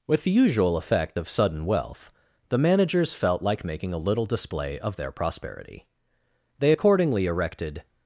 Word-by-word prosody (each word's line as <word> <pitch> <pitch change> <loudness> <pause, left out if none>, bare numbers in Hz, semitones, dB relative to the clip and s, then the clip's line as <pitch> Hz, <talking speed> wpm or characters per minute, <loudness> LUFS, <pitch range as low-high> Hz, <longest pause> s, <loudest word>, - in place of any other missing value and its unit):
With 155 0 +1
the 185 - 0
usual 190 - +4
effect - - -1
of - - -5
sudden 80 0 0
wealth, - - -3 0.4
the 125 - 0
managers 170 0 +3
felt 90 -7 0
like 105 +1 -2
making 90 +2 -6
a 85 - -4
little 105 +8 -1
display 70 -7 -5
of 105 -3 -5
their - - -7
prosperity. - - -8 0.7
They 145 +2 +5
accordingly 155 - +4
erected 85 -3 -4
105 Hz, 155 wpm, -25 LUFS, -, 0.7 s, They